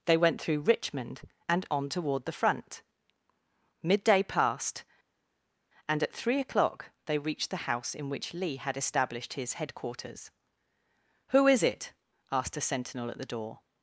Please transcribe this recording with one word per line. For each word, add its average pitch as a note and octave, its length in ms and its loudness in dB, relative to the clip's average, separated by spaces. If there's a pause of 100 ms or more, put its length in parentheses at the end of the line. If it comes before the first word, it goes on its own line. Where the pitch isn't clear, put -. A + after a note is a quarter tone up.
They E3 120 4
went E3 240 4
through D3+ 200 0
Richmond D3 600 -2 (280)
and F3+ 220 2
on C#3+ 180 -2
toward C#3 360 -2
the - 140 -6
front. - 440 0 (1000)
Midday G3 400 6
passed, - 640 0 (1040)
and D#3 140 0
at - 100 -2
three C4+ 280 0
o'clock - 500 0 (160)
they D3+ 120 0
reached D3+ 320 -4
the - 180 -4
house A#2+ 260 -2
in C#3+ 140 -6
which - 260 -6
Lee E3+ 220 -4
had C3 200 -4
established B2+ 560 -2
his B2+ 220 -6
headquarters. - 760 -8 (1000)
"Who C4+ 180 6
is C4 160 6
it?" - 300 0 (380)
asked C3 280 -2
a - 20 -4
sentinel B2 480 -4
at - 80 -8
the - 80 -8
door. A#2 360 -6 (220)